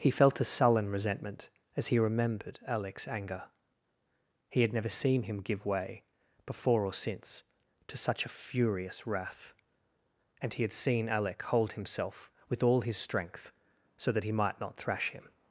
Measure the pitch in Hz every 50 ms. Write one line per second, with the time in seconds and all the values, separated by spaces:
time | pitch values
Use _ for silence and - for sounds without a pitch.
0 | - 143 - - 143 139 135 - 123 - - - 131 120 117 110 104 101 101 98
1 | 101 107 98 - - 104 101 - - - _ _ _ _ _ - 120 - 123 117
2 | 113 107 113 117 117 117 113 101 - - - - 233 - 123 107 98 98 - -
3 | - 143 127 104 98 95 95 - - - _ _ _ _ _ _ _ _ _ _
4 | _ _ _ _ _ _ _ _ _ _ - 127 120 110 110 113 107 110 - -
5 | - 131 131 127 107 101 107 98 95 - 107 92 - 101 98 95 92 98 98 98
6 | _ _ _ _ _ _ _ _ _ - 123 - - 131 120 110 101 95 - -
7 | - 120 98 87 - - - - _ _ _ _ _ _ _ _ _ - - -
8 | - - 117 - - 127 - - - - - 123 120 113 101 92 92 92 - -
9 | - 117 104 92 92 - - - - - - _ _ _ _ _ _ _ _ _
10 | _ _ _ _ _ _ _ _ - 117 - - 117 101 - - - 139 123 117
11 | 110 113 113 107 104 95 90 - - - - 117 113 107 - 110 98 - - -
12 | 95 92 - - - - _ _ _ _ 131 - 127 120 127 123 104 117 104 -
13 | - - - 101 87 87 - - - - _ _ _ _ _ _ _ _ _ -
14 | - 135 107 107 92 107 110 110 104 98 - - 107 104 - - - - 101 95
15 | - - - 131 - - _ _ _ _